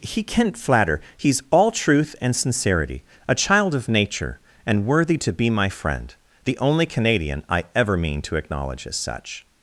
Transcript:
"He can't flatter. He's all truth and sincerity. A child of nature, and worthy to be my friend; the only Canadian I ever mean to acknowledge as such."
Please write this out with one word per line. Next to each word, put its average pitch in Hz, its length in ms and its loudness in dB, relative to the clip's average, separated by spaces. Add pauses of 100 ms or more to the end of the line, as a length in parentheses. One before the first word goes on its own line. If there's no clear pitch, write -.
"He - 220 -4
can't 226 340 0
flatter. 101 440 2 (160)
He's 139 340 0
all 196 200 6
truth 151 500 0
and 123 140 0
sincerity. 82 680 -2 (240)
A 131 80 2
child 196 400 2
of 123 120 -4
nature, 104 520 -2 (260)
and 104 200 0
worthy 156 340 2
to - 120 -2
be 117 180 0
my 101 200 0
friend; 65 440 -6 (320)
the 131 140 -2
only 156 260 2
Canadian 101 640 0
I 87 160 0 (100)
ever 101 220 2
mean 76 260 -2
to - 140 -6
acknowledge 69 500 -6
as - 100 -10
such." - 500 -10 (160)